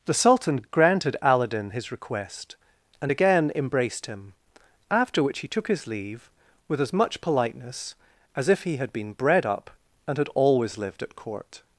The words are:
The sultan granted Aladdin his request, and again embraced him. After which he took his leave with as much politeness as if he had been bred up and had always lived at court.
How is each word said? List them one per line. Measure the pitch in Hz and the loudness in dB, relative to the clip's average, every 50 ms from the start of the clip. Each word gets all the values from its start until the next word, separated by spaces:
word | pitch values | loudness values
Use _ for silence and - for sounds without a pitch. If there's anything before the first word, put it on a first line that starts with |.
| _ | _
The | - 147 | -2 -2
sultan | - - 233 254 240 - 165 143 123 - _ | 4 6 6 6 6 2 -2 -2 -2 -4 _
granted | - 160 160 170 190 185 - 147 127 - | 4 6 6 6 6 2 0 -2 -4 2
Aladdin | - 139 131 123 123 110 117 107 104 101 | 4 4 4 4 4 0 -2 -4 -4 -4
his | 95 123 110 - | -6 -8 -8 -8
request, | 127 - - - 120 104 98 - - - - _ - _ _ _ _ _ _ _ _ _ | -12 -14 -8 -6 -6 -6 -6 -8 -12 -18 -18 _ -20 _ _ _ _ _ _ _ _ _
and | - 143 | -4 -4
again | 143 - 185 196 185 170 156 147 - | 0 2 4 4 6 4 4 2 0
embraced | 151 139 127 143 131 123 110 - - - | -2 -4 0 0 0 0 -2 -4 -10 -12
him. | - 107 98 98 98 - _ _ _ _ - _ _ _ _ _ _ | -12 -12 -14 -14 -18 -20 _ _ _ _ -20 _ _ _ _ _ _
After | 202 226 247 - - 170 139 | 2 2 2 2 2 0 0
which | 143 - - | 0 -2 -4
he | - | -10
took | 135 - 220 214 | -6 -6 -6 -2
his | - 208 151 - | -2 -4 -4 -2
leave | 113 110 104 98 101 107 120 - _ _ _ _ _ _ _ _ | -8 -8 -8 -8 -10 -12 -14 -16 _ _ _ _ _ _ _ _
with | _ 147 139 | _ -2 -2
as | 143 - - | 0 0 2
much | 185 - - - - | 0 0 0 -2 -8
politeness | - 170 151 131 120 117 - - 123 120 127 - - - - _ _ _ _ _ _ _ _ | -2 0 2 2 0 0 -4 -10 -16 -14 -14 -14 -14 -14 -16 _ _ _ _ _ _ _ _
as | 143 131 156 | -2 2 2
if | 196 - | 2 2
he | - 180 156 | 0 -6 -4
had | 123 135 117 | -4 -4 -6
been | - 117 104 107 | -6 -8 -8 -8
bred | 101 - 127 143 170 190 135 | -6 0 2 4 4 4 4
up | 110 101 101 _ - - _ _ _ _ _ _ | 0 -2 -4 _ -18 -20 _ _ _ _ _ _
and | - 139 | -6 -2
had | 143 143 - - | -2 -4 -2 0
always | 131 131 139 135 123 117 104 - | 2 4 4 4 4 2 -2 -4
lived | 107 104 95 - - | -6 -6 -8 -6 -10
at | - - - | -12 -12 -12
court. | - - 117 107 101 - _ - - _ _ _ | -16 -12 -10 -10 -12 -12 _ -20 -20 _ _ _